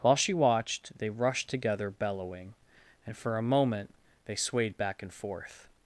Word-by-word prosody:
While - - +8
she 190 +8 +4
watched, 120 -9 +2
they 110 - -3
rushed 120 +4 0
together, 105 -6 -1
bellowing, 95 -1 -6 0.5
and - - -10
for 115 -1 -2
a 110 - -1
moment 120 -5 +3 0.3
they - - -6
swayed 115 -5 +1
back 100 -1 -3
and 95 -3 -12
forth. - - -10
110 Hz, 165 wpm, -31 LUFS, 100-125 Hz, 0.5 s, While